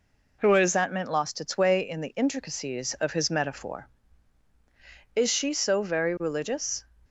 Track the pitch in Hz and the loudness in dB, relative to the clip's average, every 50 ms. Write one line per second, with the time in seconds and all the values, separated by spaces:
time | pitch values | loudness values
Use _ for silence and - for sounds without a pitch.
0 | _ _ _ _ _ _ _ _ - 208 196 190 185 180 - 190 185 - 185 185 | _ _ _ _ _ _ _ _ 4 6 6 6 6 4 2 0 0 0 -2 -6
1 | 185 - 160 151 151 - - - 156 - - - 190 185 185 190 - - 165 160 | -4 0 0 0 0 -2 -6 -10 -10 -6 0 2 4 4 4 4 2 -4 -6 -6
2 | 156 - - - 247 277 - 269 - - - - - 135 127 123 131 - - - | -6 -6 -2 0 0 0 0 -2 -8 -10 -10 -8 -6 -6 -6 -4 -6 -6 -4 -2
3 | 156 147 - 165 147 - 165 151 143 139 131 - - - - - - _ _ _ | -4 -2 0 -2 -2 0 0 0 0 -2 -6 -10 -10 -10 -10 -10 -14 _ _ _
4 | _ _ - _ _ _ _ _ _ _ _ _ _ _ _ _ - - - - | _ _ -20 _ _ _ _ _ _ _ _ _ _ _ _ _ -20 -20 -20 -20
5 | _ _ _ 220 240 240 - - 277 285 302 - - - 196 202 208 185 165 160 | _ _ _ 0 2 2 0 0 -2 -2 -2 -2 0 2 2 0 2 0 0 0
6 | 165 170 175 170 170 160 147 151 151 - 254 294 - - - - - _ _ _ | 2 0 0 0 -2 -2 -2 -2 -2 -4 -4 -4 -4 -6 -6 -6 -8 _ _ _
7 | - _ | -20 _